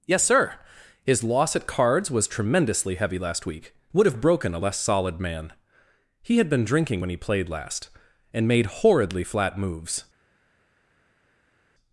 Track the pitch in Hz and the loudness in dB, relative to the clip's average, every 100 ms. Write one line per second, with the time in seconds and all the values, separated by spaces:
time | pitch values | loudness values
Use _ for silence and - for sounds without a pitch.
0 | - 190 - 262 - - - - - _ | 0 0 4 4 2 -6 -20 -20 -20 _
1 | - 127 113 123 156 170 - - 120 147 | 0 0 2 2 2 -2 -4 2 2 2
2 | 202 120 - - 104 175 127 98 95 87 | 0 -2 0 -2 0 2 2 0 -2 -2
3 | 104 90 87 82 90 78 - _ _ 175 | -2 -2 -4 -4 -6 -10 -16 _ _ 2
4 | 208 113 143 175 101 85 98 - - 98 | 2 2 2 2 0 -2 -4 -2 0 0
5 | 92 85 90 80 80 - _ _ _ _ | 0 -4 -6 -6 -12 -18 _ _ _ _
6 | _ _ - 233 170 139 107 151 156 95 | _ _ 0 2 2 2 2 0 0 -2
7 | 92 87 - 98 82 80 - - - - | -4 -6 -2 -2 -2 -6 -8 -12 -14 -20
8 | _ _ _ 113 113 120 107 - 220 170 | _ _ _ -2 2 2 2 2 4 4
9 | 95 92 - 107 95 98 95 80 82 - | 2 -2 -4 -2 -2 -2 -6 -6 -8 -10
10 | - _ _ _ _ _ _ _ _ _ | -12 _ _ _ _ _ _ _ _ _
11 | _ _ _ _ _ _ _ _ _ | _ _ _ _ _ _ _ _ _